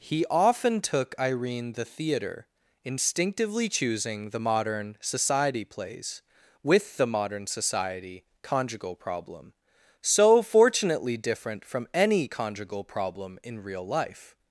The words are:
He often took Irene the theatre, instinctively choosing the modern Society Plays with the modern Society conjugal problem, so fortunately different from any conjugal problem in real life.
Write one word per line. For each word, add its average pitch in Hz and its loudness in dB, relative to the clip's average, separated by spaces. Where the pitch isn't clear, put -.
He 160 0
often 226 4
took - -2
Irene 123 -2
the 113 -6
theatre, 117 -4
instinctively 208 0
choosing 107 -2
the 117 -6
modern 110 -2
Society 135 0
Plays - -10
with 175 4
the 135 4
modern 104 -2
Society 92 -4
conjugal 113 -4
problem, 85 -10
so 220 8
fortunately 208 4
different 110 -4
from 120 -6
any 190 4
conjugal 104 -6
problem 95 -6
in 117 -10
real 95 -8
life. 120 -6